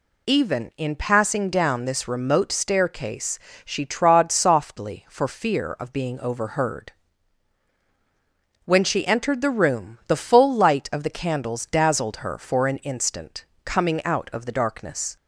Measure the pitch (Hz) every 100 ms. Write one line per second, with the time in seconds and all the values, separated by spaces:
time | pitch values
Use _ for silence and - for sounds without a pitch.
0 | _ _ - 277 240 127 107 - 151 147
1 | - 208 208 208 190 180 160 120 127 135
2 | - 123 127 156 - - - 190 180 -
3 | 107 110 - - - - - - 139 -
4 | 170 170 170 - 185 160 - - 104 -
5 | _ - 139 - 226 180 82 - 123 139
6 | 127 127 123 123 110 - 120 71 - _
7 | _ _ _ _ _ _ _ _ _ _
8 | _ _ _ _ _ _ - 185 190 202
9 | - 226 254 262 285 233 160 120 98 113
10 | - 156 - 240 277 240 180 143 - 143
11 | 151 - 175 151 120 117 - 160 160 151
12 | 110 - 101 71 - 127 135 135 143 127
13 | - - 82 - _ _ - 190 175 160
14 | - 147 - 117 120 123 113 - 82 -
15 | - -